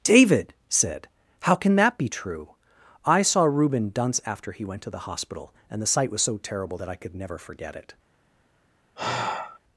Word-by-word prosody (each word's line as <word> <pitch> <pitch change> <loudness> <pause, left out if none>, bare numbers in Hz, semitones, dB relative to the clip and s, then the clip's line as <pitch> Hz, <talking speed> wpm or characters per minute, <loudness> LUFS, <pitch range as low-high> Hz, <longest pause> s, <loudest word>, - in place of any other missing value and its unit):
"David!" 250 +4 +7 0.2
said, - - +2 0.3
"how - - +4
can 200 -1 +2
that 235 +5 +5
be 135 -6 -3
true? 75 -6 -10 0.5
I 190 - +5
saw 190 -2 +4
Reuben 145 -7 +1
dunce 120 +4 -1
after 105 -1 -8
he 105 +3 -11
went 100 +1 -11
to - - -10
the - - -11
hospital, - - -9 0.2
and 105 - -8
the 110 - -4
sight 130 - +2
was 105 - -1
so 120 -4 +1
terrible 95 -3 -8
that 90 -1 -11
I 90 - -8
could 95 - -15
never 95 -2 -10
forget - - -14
it. - - -17
110 Hz, 180 wpm, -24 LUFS, 95-150 Hz, 0.5 s, David